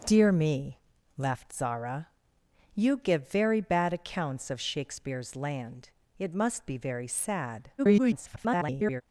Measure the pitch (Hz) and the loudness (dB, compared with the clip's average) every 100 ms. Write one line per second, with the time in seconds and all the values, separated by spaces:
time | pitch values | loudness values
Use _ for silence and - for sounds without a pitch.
0 | - 214 208 180 156 139 139 127 _ _ | 6 6 8 6 2 0 -4 -14 _ _
1 | _ - 135 127 - - 127 117 120 135 | _ -4 -4 -4 -8 -4 -4 -4 -6 -8
2 | 165 _ _ _ _ _ _ - 240 277 | -10 _ _ _ _ _ _ 0 0 2
3 | - 165 135 202 214 220 196 175 175 170 | 2 0 2 0 2 2 2 0 2 -2
4 | - - 151 135 - 131 - 151 135 - | -6 -4 -4 -6 -8 -6 -4 -6 -8 -10
5 | 139 127 120 131 143 139 120 127 - _ | -8 -8 -8 -8 -6 -6 -8 -14 -20 _
6 | _ _ 185 175 233 - - 123 135 120 | _ _ -6 -2 -2 -2 -8 -6 -4 -6
7 | 123 - - 190 127 113 - - 254 208 | -6 -6 -4 -4 -6 -10 -14 2 6 6
8 | 254 - - - 226 208 151 135 208 127 | 6 0 -6 -6 0 0 0 0 -2 -2
9 | _ | _